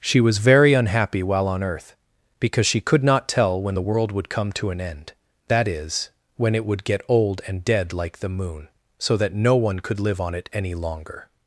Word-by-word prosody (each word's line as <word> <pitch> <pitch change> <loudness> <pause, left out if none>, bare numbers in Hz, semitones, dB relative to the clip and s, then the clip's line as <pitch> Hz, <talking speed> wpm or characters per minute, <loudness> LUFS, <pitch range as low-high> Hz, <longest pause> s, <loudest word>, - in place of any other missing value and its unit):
"She 135 - +4
was 115 -3 +4
very 135 +5 +8
unhappy 110 -5 +1
while 95 +1 0
on 95 0 -3
earth, 90 -4 -7 0.5
because - - +1
she 115 - +3
could 155 +7 +2
not 135 -1 +3
tell 95 -7 +2
when 100 0 -4
the 95 - -2
world 105 +3 -1
would 100 -1 -5
come 105 -2 -3
to 105 - -3
an 90 0 -7
end; 80 -4 -10 0.4
that 115 0 +3
is, 80 -5 -4 0.3
when 115 -2 +1
it 110 0 -1
would 100 -2 -4
get 100 -2 -1
old 105 -6 +2
and 95 -2 -7
dead 95 -6 0
like 85 -1 -7
the 100 - -5
moon, 90 -5 -8 0.3
so 115 - +1
that 105 -2 -1
no 120 +5 +3
one 105 -6 0
could 105 +3 -6
live 100 -1 -2
on 85 -1 -4
it 90 - -9
any 95 -4 -5
longer. 80 -2 -9
100 Hz, 220 wpm, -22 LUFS, 90-115 Hz, 0.5 s, very